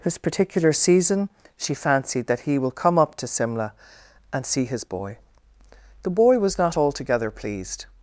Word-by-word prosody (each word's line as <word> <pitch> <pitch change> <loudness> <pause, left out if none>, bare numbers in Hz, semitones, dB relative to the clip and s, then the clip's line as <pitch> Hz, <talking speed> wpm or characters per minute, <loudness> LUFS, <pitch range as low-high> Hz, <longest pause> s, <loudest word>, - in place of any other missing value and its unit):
This 175 0 -2
particular 180 -1 +1
season 185 +5 +4 0.3
she 145 - -1
fancied 135 -4 0
that 120 +1 -1
he 145 -1 0
will 130 -1 -1
come 175 +6 +2
up 150 -1 +4
to 125 - -7
Simla, 115 -3 -3 0.6
and 135 -1 -4
see 130 +1 0
his 125 -3 -6
boy. 100 +2 -9 0.9
The - - -3
boy 235 +6 +5
was 195 -2 0
not 170 -2 +1
altogether 135 -6 0
pleased. 100 -3 -9
140 Hz, 165 wpm, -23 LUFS, 120-175 Hz, 0.9 s, boy